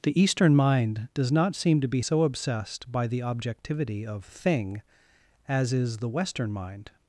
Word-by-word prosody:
The 150 +3 +1
Eastern 185 -5 +6
mind 125 -5 +3
does 135 -2 -1
not 165 +4 +3
seem 155 -4 +3
to 135 - 0
be 130 0 -1
so 155 +7 +2
obsessed 125 -5 -3
by 120 -1 -1
the 125 +1 -4
objectivity 120 0 -5
of 105 -3 -9
thing 105 - -2 0.7
as 130 -2 0
is 120 -4 -1
the 120 - -4
Western 135 - -3
mind. 100 0 -10
125 Hz, 170 wpm, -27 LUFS, 110-150 Hz, 0.7 s, Eastern